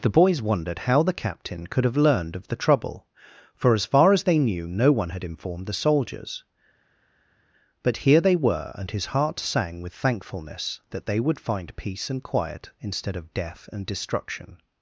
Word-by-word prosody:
The - - +2
boys 175 -2 +5
wondered 90 -2 -2
how 140 +5 +6
the 185 +2 +1
captain 90 - -7
could 130 - 0
have 140 +5 +4
learned 85 - +2
of 90 - -10
the - - -3
trouble, - - +1 0.5
for 120 -2 +4
as 105 -3 0
far 140 - +7
as 195 - +3
they 175 -5 +4
knew 95 - 0
no 115 +12 +4
one 105 - 0
had 90 0 -8
informed 90 +2 -8
the 105 -3 -3
soldiers, 150 -4 0 1.4
but - - 0
here 145 +4 +8
they 185 +1 +4
were 135 -9 0
and 95 -2 -8
his 105 -4 -3
heart 145 +3 0
sang 85 -5 -2
with 90 0 -10
thankfulness 95 - -4
that - - -9
they 105 +1 0
would 155 +2 0
find 100 -7 -5
peace 100 +2 -6
and 130 -1 -4
quiet - - -4
instead 100 -1 -5
of 85 -2 -10
death 90 -2 -7
and 100 -3 -8
destruction. 100 - -6
105 Hz, 185 wpm, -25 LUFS, 90-140 Hz, 1.4 s, here